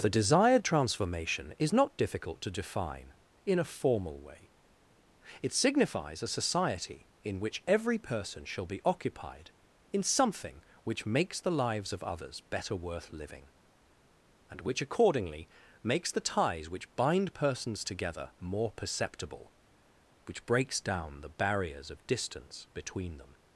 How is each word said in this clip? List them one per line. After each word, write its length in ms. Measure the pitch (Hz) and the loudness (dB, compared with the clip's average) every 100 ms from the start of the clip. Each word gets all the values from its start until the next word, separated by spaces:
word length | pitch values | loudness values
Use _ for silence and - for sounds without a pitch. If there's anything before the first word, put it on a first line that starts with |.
The 80 | 107 | 6
desired 540 | 110 101 160 226 254 | 4 6 8 8 6
transformation 880 | - 160 120 - 90 87 80 - 69 - | 6 4 2 0 -2 -2 -2 -4 -6 -2
is 120 | 151 | 2
not 240 | 262 277 | 4 2
difficult 460 | - 107 - 90 - | 2 -2 0 -6 -6
to 160 | 107 92 | -6 -6
define 560 | - 107 85 67 67 - _ _ | -4 -4 -4 -6 -14 -20 _ _
in 140 | - 180 | 0 0
a 120 | 170 | 0
formal 480 | - 139 113 87 71 | 0 2 2 0 -8
way. 300 | 71 73 - _ _ _ _ _ _ _ - - | -14 -20 -20 _ _ _ _ _ _ _ -20 -6
It 100 | 131 | -2
signifies 720 | - 269 285 214 95 73 80 | 2 4 4 2 0 -6 -6
a 100 | 117 | -4
society 720 | - - 170 180 92 - - - _ | -2 0 2 2 -2 -6 -12 -18 _
in 160 | 104 95 | -6 -4
which 220 | 107 - - | -4 -4 2
every 320 | 214 226 226 | 2 4 -2
person 460 | - 113 98 - | -2 -4 -4 -10
shall 200 | 71 - | -10 -8
be 160 | 90 95 | -6 0
occupied 680 | 175 180 - - 73 67 - _ _ _ _ | 0 0 -4 -6 -12 -14 -20 _ _ _ _
in 80 | 202 | -2
something 640 | 185 - 247 - 85 65 - - | 2 4 4 2 -10 -12 -20 -8
which 200 | - 110 | -4 -2
makes 340 | 107 123 185 - | 2 2 2 -2
the 120 | 190 | 0
lives 420 | 156 120 107 98 | 0 0 -2 -4
of 80 | 98 | -6
others 400 | - 87 67 - _ | -4 -6 -8 -12 _
better 260 | 95 - | -4 -2
worth 380 | 95 85 85 - | -4 -4 -6 -8
living, 360 | 78 73 69 69 _ _ _ _ _ _ _ _ _ _ | -12 -12 -14 -18 _ _ _ _ _ _ _ _ _ _
and 120 | - | -6
which 200 | - 131 | -4 -2
accordingly 680 | 143 - 226 139 87 76 - - - - | -2 6 6 6 -2 -6 -12 -20 -20 -8
makes 280 | 107 160 - | 0 0 0
the 160 | 226 - | -4 -2
ties 400 | - 151 85 80 | 2 2 0 -6
which 280 | 87 - | -10 -8
bind 400 | - 131 180 196 | 2 4 4 0
persons 480 | - 143 127 - 104 | 0 0 0 -4 -4
together 480 | - 92 90 78 69 _ | -6 -4 -4 -4 -12 _
more 320 | 90 98 113 | -4 -2 -2
perceptible 800 | - 98 - 104 - 90 - - _ _ _ _ _ _ _ | -4 -6 -4 -4 -4 -10 -12 -16 _ _ _ _ _ _ _
which 180 | - 92 - | -12 -12 2
breaks 340 | 120 131 - | 2 2 -2
down 400 | - 92 78 71 | -2 -2 -4 -10
the 80 | 73 | -14
barriers 640 | - 98 101 87 69 69 | 0 2 2 0 -6 -12
of 160 | - - | -14 -2
distance 580 | 123 - - - - - | -2 -2 -8 -14 -18 -12
between 460 | - - 101 90 73 | -10 -8 -6 -6 -8
them. 160 | 67 - _ | -14 -20 _